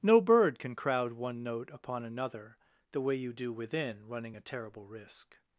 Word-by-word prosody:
"No 220 +3 +11
bird 230 - +7
can 125 0 -8
crowd 125 -3 +1
one 120 0 -6
note 120 0 -5
upon 125 -1 -7
another 115 -2 -7 0.3
the 140 - -2
way 135 +1 +2
you 125 -2 -5
do 120 0 -5
within 115 -2 -4
running 115 -1 -8
a 105 - -15
terrible 110 -5 -10
risk. 105 0 -13
120 Hz, 185 wpm, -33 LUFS, 115-130 Hz, 0.3 s, No